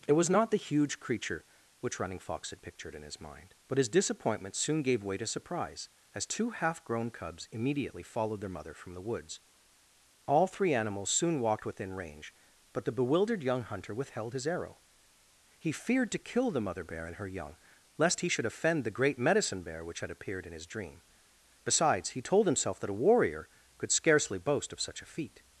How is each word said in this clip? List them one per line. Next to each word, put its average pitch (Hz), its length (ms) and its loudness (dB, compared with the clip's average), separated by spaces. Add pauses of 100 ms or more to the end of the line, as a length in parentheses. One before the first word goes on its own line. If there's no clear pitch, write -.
It 147 60 6
was 165 160 6
not 208 220 6
the 214 60 4
huge 147 420 0
creature 98 440 -4 (360)
which - 200 -4
Running 92 200 -4
Fox - 300 -6
had - 140 -14
pictured 80 320 -12
in 76 80 -12
his 73 180 -14
mind, 76 320 -16 (140)
but 127 100 0
his 131 120 4
disappointment 107 640 0
soon 151 280 0
gave 123 200 2
way 98 140 -2
to 110 100 -4
surprise 113 640 -6 (260)
as 101 100 -4
two 233 240 -2
half 165 340 -2
grown 117 280 -2
cubs 85 400 -10
immediately 120 520 -2
followed 110 380 -4
their 101 80 -6
mother 78 240 -8
from - 200 -14
the 90 80 -10
woods. 92 380 -6 (880)
All 151 200 6
three 185 260 2
animals 104 360 0
soon 165 300 2
walked 110 260 2
within 98 280 -6
range, 76 400 -10 (400)
but 123 120 -4
the 143 60 0
bewildered 156 520 2
young 127 200 0
hunter 101 300 -8
withheld 117 400 -6
his 131 140 -4
arrow. 127 320 -4 (800)
He 160 120 -2
feared 247 400 2
to 180 80 -4
kill 247 320 0
the 139 100 2
mother 90 220 -2
bear 82 220 -8
and 85 120 -10
her 101 100 -6
young 87 300 -8 (400)
lest 165 240 2
he 175 80 -2
should - 180 0
offend 160 360 0
the 110 60 -2
great 127 300 2
medicine 147 420 2
bear 82 240 -8
which 85 140 -8
had 92 100 -6
appeared 87 380 -6
in 85 60 -10
his 82 120 -10
dream. 85 360 -10 (640)
Besides, 123 460 4
he 131 100 -6
told 196 260 6
himself 120 320 2
that 101 100 -4
a 101 100 -2
warrior 131 480 4 (300)
could - 140 -4
scarcely 147 480 4
boast 139 340 -2
of - 80 -10
such - 220 -8
a - 20 -18
feat. - 380 -10 (180)